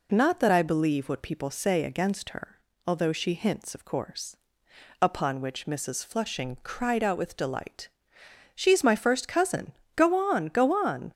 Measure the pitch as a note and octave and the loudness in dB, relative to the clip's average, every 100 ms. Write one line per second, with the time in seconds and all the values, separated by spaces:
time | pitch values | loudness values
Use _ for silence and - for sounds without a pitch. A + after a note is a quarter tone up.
0 | _ G3+ - F4+ A3 F3+ D#3+ D#3+ D#3 C#3+ | _ 2 2 4 4 4 4 2 2 0
1 | C3+ C#3 - D#3 C#3 - G3+ F3 C3+ C3+ | -2 -8 -6 -6 -6 -2 0 0 -2 -2
2 | F#3+ G3 - - - _ _ _ - E3+ | -2 -2 -8 -12 -14 _ _ _ -4 0
3 | E3 D#3+ - E3+ G#3+ - - - - C#3 | 0 0 -4 -2 -2 -4 -8 -16 -6 -6
4 | - - - - _ _ _ - - - | -6 -12 -14 -16 _ _ _ -20 -20 0
5 | F3+ - D3+ C3+ C3 - - D3 - B2+ | 0 2 -2 -2 -6 -8 -6 -6 -6 -8
6 | - A3+ A3 - B2+ B2+ - - A#3+ A#3 | -6 -4 -4 -6 -8 -8 -12 -6 -2 0
7 | G#3+ F3+ - - C3+ C3 - - - _ | 0 -2 -6 -4 -4 -4 -8 -16 -20 _
8 | _ - - - _ - - F#4 B3 G#3+ | _ -20 -20 -20 _ 0 4 6 4 4
9 | A#3+ B3+ - E4+ F#4+ - - _ _ - | 2 0 0 0 2 -2 -6 _ _ 4
10 | E4 F#4 G4 C4+ D#3 A#3+ C4 G4 F4 C3+ | 4 4 2 0 0 2 2 2 0 -4
11 | - | -8